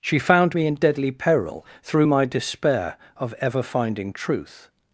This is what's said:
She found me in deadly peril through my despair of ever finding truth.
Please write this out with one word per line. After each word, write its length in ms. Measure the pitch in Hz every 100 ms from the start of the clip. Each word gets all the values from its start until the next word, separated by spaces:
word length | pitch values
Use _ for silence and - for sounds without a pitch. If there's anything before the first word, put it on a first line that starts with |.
She 160 | - 147
found 380 | - 180 175
me 140 | 170 156
in 80 |
deadly 360 | 147 160 143 135
peril 540 | 131 170 156 85 - - -
through 240 | - 156
my 200 | 151 139
despair 720 | 131 127 - - 156 123 85 - -
of 180 | - 123 107
ever 240 | 131 127
finding 480 | 117 127 113 104 98
truth. 580 | - - 120 71 - _ _ _